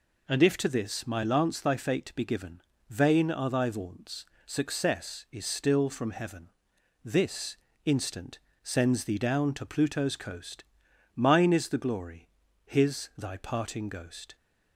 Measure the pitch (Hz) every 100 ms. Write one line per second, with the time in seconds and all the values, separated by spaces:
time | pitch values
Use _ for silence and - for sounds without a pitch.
0 | _ _ - 135 180 - 180 127 104 -
1 | - 113 110 131 165 113 147 131 - 131
2 | - - 113 107 92 85 _ _ _ 110
3 | 147 160 160 156 131 127 123 107 90 90
4 | - - - _ - - 139 - 175 98
5 | - - - 107 - - 139 143 139 -
6 | 113 107 110 92 85 _ _ _ _ _
7 | 117 147 180 - - - _ _ - 139
8 | - 92 - - _ _ - 135 123 120
9 | - 101 120 139 147 135 104 - 151 -
10 | 139 - - 87 - - - _ _ _
11 | _ - 127 160 175 165 - 135 127 107
12 | 87 82 _ _ _ _ _ 139 143 139
13 | - - 104 95 - 117 110 117 104 95
14 | 85 - - - _ _ _